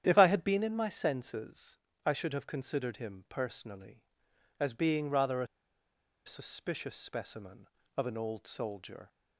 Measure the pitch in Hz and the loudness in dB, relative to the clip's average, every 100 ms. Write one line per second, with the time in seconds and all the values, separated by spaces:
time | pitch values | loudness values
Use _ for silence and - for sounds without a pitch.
0 | - 180 180 190 196 196 220 220 214 - | 8 10 10 8 2 0 0 0 -2 0
1 | 165 135 - 110 110 - - - _ _ | 0 0 -4 -8 -8 -14 -16 -18 _ _
2 | 160 143 165 135 - 139 - 143 123 110 | -2 0 -2 -4 -4 -8 -4 -4 -4 -6
3 | 113 95 90 - 123 - 113 98 95 113 | -10 -10 -10 -4 -4 -4 -10 -12 -14 -20
4 | _ _ _ _ _ _ 139 117 160 156 | _ _ _ _ _ _ -2 2 2 2
5 | 147 139 135 127 127 _ _ _ _ _ | 2 2 4 0 -2 _ _ _ _ _
6 | _ _ - - - - - 160 127 - | _ _ -14 -10 -8 -8 -6 -6 -6 -8
7 | - 120 - 110 98 98 - _ _ - | -6 -6 -6 -10 -12 -16 -20 _ _ -2
8 | 123 113 113 110 - - 113 101 - - | -2 -2 -4 -4 -8 -4 -4 -4 -12 -14
9 | 101 _ _ | -16 _ _